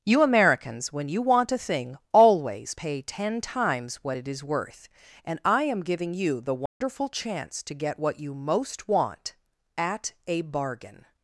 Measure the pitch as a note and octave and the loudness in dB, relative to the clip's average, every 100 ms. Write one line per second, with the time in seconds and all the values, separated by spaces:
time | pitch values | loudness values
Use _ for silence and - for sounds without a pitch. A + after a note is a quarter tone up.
0 | - C4 D4 A#3 F#3 C3 B2+ A#2 B2 D3 | 4 4 6 6 6 4 -2 -10 -8 -6
1 | C#3+ F#3+ B3 B3 A#3+ B3+ - D3+ B2 C3 | -4 -2 4 4 2 -4 -2 -4 -4 -14
2 | _ G#3 A3+ F#3 C3 G2+ A#2 - D#3+ C#3+ | _ 8 10 8 0 -8 -10 -8 -6 -6
3 | C3+ - G#3 A#3 - B3+ G#3+ B2+ A#2+ - | -8 -6 -4 -4 -6 -2 0 0 -4 -8
4 | C#3 C3 C3 C3+ C#3+ D3 - - - _ | -6 -6 -6 -8 -2 -2 -2 -12 -20 _
5 | - - - E3 F#3 A#3 D4+ G#3+ E3+ F3 | -20 -14 -8 -2 2 2 2 -2 -2 -4
6 | F3 F3+ F3+ B2+ B2+ C3 C3+ _ C4 - | -4 -2 0 0 -2 -4 -4 _ -8 -4
7 | C#4 - A#3 F3 - - - C#3+ D3 - | -6 -6 -6 -6 -8 -12 -12 -6 -6 -2
8 | D3+ - D3 C#3 C#3+ F#3+ C4+ - - G3 | -4 -4 -8 -6 0 0 -2 -10 0 0
9 | A#2+ E2 - _ _ _ _ - E3+ G#3+ | 0 -4 -16 _ _ _ _ -4 -4 -4
10 | - _ - E3+ D#3+ D3 C#3 A#2 G2 G2+ | -8 _ -4 -4 -2 -4 -4 -8 -14 -20
11 | _ _ | _ _